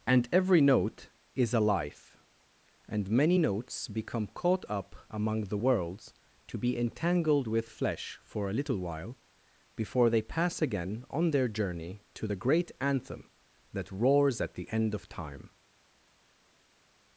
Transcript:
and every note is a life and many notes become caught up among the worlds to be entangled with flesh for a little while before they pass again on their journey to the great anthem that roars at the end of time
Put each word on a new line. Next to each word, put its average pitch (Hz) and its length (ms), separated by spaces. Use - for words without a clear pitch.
and 123 260
every 185 300
note 117 480
is 120 180
a 120 60
life 92 580
and 101 200
many 151 280
notes 123 520
become 110 400
caught 180 420
up 101 260
among 107 340
the 101 120
worlds 101 580
to 120 100
be 120 200
entangled 151 720
with 110 200
flesh - 560
for 101 260
a 101 40
little 120 240
while 87 400
before 117 340
they 113 120
pass - 400
again 107 480
on 165 220
their 131 160
journey 95 560
to - 140
the 101 100
great 151 360
anthem 135 500
that 95 180
roars 131 500
at - 140
the - 160
end 110 240
of - 140
time 73 420